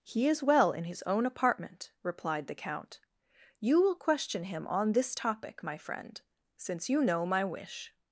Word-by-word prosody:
"He 235 +4 0
is 305 0 +2
well 285 -1 +7
in 165 +2 -6
his 175 +1 -8
own 205 +6 +1
apartment," 250 -7 -1
replied 160 -4 -4
the - - -7
Count. - - -8 0.6
"You 270 +10 +5
will 380 -1 +4
question 290 - 0
him 175 -4 -7
on 210 +4 +1
this 255 +2 +2
topic, 220 -2 -4
my - - -5
friend, - - -10 0.4
since 175 -2 -6
you 285 +3 +3
know 170 -8 +2
my 190 +1 +2
wish." 190 - -8
215 Hz, 175 wpm, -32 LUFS, 175-265 Hz, 0.6 s, well